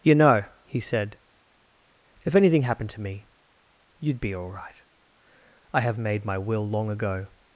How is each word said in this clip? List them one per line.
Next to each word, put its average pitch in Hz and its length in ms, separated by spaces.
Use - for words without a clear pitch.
"You 151 140
know," 139 300
he - 140
said, 104 380
"if 160 120
anything 170 280
happened 117 280
to 110 100
me, 98 280
you'd 147 200
be 101 140
all 90 160
right. 98 320
I 131 80
have 117 160
made 104 280
my 98 120
will 104 300
long 107 220
ago. 98 380